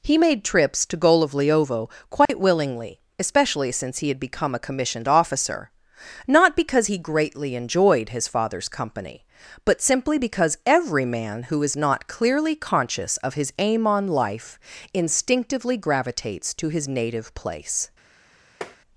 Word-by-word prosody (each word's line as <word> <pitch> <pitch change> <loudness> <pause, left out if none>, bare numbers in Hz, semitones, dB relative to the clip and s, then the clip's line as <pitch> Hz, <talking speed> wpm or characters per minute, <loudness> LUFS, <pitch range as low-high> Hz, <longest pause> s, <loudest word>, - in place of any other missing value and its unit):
He 300 +1 +3
made 320 -10 +4
trips - - +2
to 180 - -6
Golovliovo 150 -7 +3 0.2
quite 290 -5 +3
willingly, 150 -11 -1 0.2
especially 190 - +2
since 130 +1 -4
he 150 - -3
had 135 -2 -3
become 130 +1 -5
a - - -5
commissioned 125 -3 -5
officer, 165 +4 +2 0.6
not 320 +4 +7
because 265 -10 +2
he 205 -1 -2
greatly 150 -5 -3
enjoyed 120 - +3
his 120 0 -3
father's 110 0 -4
company, - - -10 0.4
but - - +2
simply 265 +3 +3
because 195 - 0
every 280 - +3
man 115 -1 -6
who 145 +3 -3
is 145 -1 0
not 145 -2 -1
clearly 290 +7 0
conscious 305 - -1
of 130 0 -6
his 145 -2 -3
aim 220 +3 +1
on 205 -1 +2
life 115 - -3 0.3
instinctively 245 - 0
gravitates 130 - -3
to 160 - -5
his 155 -3 -4
native 115 -3 -5
place. - - -4
155 Hz, 140 wpm, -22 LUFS, -, 0.6 s, not